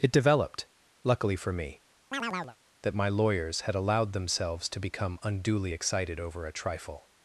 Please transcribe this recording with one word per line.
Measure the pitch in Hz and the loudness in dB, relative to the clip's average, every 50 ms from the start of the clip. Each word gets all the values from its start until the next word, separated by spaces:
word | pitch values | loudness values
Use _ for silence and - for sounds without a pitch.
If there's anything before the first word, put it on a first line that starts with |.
It | - 127 | 2 6
developed, | - 147 120 143 151 139 87 - - - - _ _ _ _ _ _ _ - | 4 6 6 6 6 6 4 0 -4 -12 -12 _ _ _ _ _ _ _ 2
luckily | 123 123 - - 101 98 | 2 4 4 4 0 0
for | 90 - 101 90 | 0 -2 -2 -2
me, | 87 80 71 - - _ _ _ _ _ _ 269 277 233 233 190 185 165 127 113 _ _ _ _ _ - | -2 -4 -6 -8 -14 _ _ _ _ _ _ -6 -4 -4 -2 -4 -4 -6 -6 -12 _ _ _ _ _ -4
that | 104 92 | -2 0
my | 101 101 101 | 2 2 2
lawyers | 101 104 110 107 101 90 80 82 82 - | 4 4 4 4 4 2 0 -2 -4 -4
had | - - 98 | -2 -2 0
allowed | 95 95 101 107 113 113 104 98 | 0 2 2 2 2 2 0 -2
themselves | 98 92 90 - - 95 85 85 85 - - | -4 -2 -2 -2 -2 -2 -2 -4 -4 -6 -6
to | - 98 | -6 -4
become | 98 92 - - 101 92 90 - | -6 -6 -4 -2 -4 -4 -4 -4
unduly | - 107 101 98 92 113 107 104 95 92 | -4 -4 -4 0 0 0 0 2 0 -2
excited | 82 80 - - - 95 92 85 82 | -4 -2 -2 -2 0 0 0 -2 -4
over | 78 85 85 80 87 82 | -4 -6 -6 -6 -6 -8
a | 78 | -8
trifle. | - - - 95 82 80 - - 73 71 - _ _ _ | -8 -6 -4 -4 -4 -4 -8 -12 -14 -14 -16 _ _ _